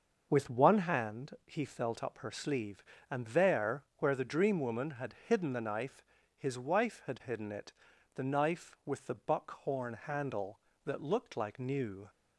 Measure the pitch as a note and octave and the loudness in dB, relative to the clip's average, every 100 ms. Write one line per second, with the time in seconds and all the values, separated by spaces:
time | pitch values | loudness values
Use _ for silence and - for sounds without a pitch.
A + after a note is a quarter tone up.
0 | _ _ _ C#3+ - A#2+ D3 G#3 E3+ D3 | _ _ _ 2 2 6 8 8 4 0
1 | G#2+ A2 C#3+ - _ - C3+ - A#2+ A2 | 0 -6 -12 -14 _ -6 -6 -2 -2 -2
2 | C3+ - A2+ - D#3 C#3 G#2 G2 - - | -6 -6 -10 -6 -2 -2 -4 -10 -20 -20
3 | _ C3 A2+ C3 F#3+ C3+ G#2+ C3+ _ _ | _ -6 0 4 6 4 0 -2 _ _
4 | D3+ C3 B2 D3 G#3 F#3+ B2+ A2+ D3+ A#2+ | 0 2 0 2 2 2 0 -2 -4 -6
5 | B2+ - - A#3 D#3+ B2 A2 G#2+ C3+ - | -10 -10 0 2 2 -2 -2 -2 -4 -8
6 | _ _ _ _ C#3 B2 B2+ F#3+ A#3 - | _ _ _ _ -4 -4 0 2 2 -4
7 | - B2 - A2+ G#2 G2+ - _ - _ | -8 -8 -6 -6 -4 -8 -10 _ -20 _
8 | _ - C3+ C#3+ D3+ F3 - - - C3+ | _ -6 -2 2 2 0 -10 -16 -6 -6
9 | - A#2+ - F2+ - - - C3+ A#2+ A2+ | -4 -8 0 -2 -2 -8 -4 -4 -4 -8
10 | - C#3+ C#3 G#2+ G2 A#2 _ _ - C#3 | -6 -4 -4 -4 -6 -10 _ _ -6 -6
11 | C#3+ A3 - - G#2+ - B2+ C#3 A#2 F#2+ | -2 -2 -2 -6 -6 -6 -4 -2 -4 -6
12 | G#2 _ _ | -16 _ _